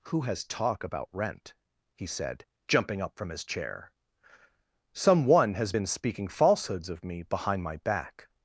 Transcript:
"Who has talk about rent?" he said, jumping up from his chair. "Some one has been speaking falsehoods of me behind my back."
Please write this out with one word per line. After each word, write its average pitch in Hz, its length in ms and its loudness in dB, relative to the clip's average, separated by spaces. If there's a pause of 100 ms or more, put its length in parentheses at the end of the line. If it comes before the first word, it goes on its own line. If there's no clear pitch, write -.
"Who 160 160 -2
has 120 220 -2
talk 110 400 -2
about 80 280 -6
rent?" 95 420 -6 (420)
he 92 120 -8
said, 67 360 -8 (240)
jumping 101 360 0
up 87 120 -8
from 92 140 -8
his 80 160 -10
chair. 53 460 -8 (1000)
"Some 170 340 6
one 131 260 8
has 98 200 -2
been 98 180 0
speaking 101 420 -4
falsehoods 104 640 2
of 82 120 -8
me 87 200 -8
behind 95 420 -2
my 80 140 -6
back." - 500 -6 (160)